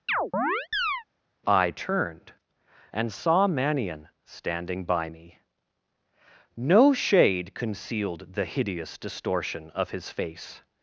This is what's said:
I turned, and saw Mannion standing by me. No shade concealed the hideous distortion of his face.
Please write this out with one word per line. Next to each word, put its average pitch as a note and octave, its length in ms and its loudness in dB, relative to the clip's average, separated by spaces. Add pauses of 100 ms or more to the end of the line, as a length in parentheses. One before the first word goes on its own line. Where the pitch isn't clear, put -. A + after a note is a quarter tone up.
(1500)
I F#2 260 4
turned, G2 640 -6 (580)
and A2+ 180 -2
saw F3 360 2
Mannion C3 640 -2 (140)
standing F2 600 -6
by E2+ 240 0
me. E2 320 -16 (1200)
No G3 360 6
shade G2+ 640 4
concealed G2+ 800 -4
the G2 100 -2
hideous F#2 540 -4
distortion F2 760 -4
of F#2 200 -2
his F#2+ 180 -8
face. - 540 -8 (200)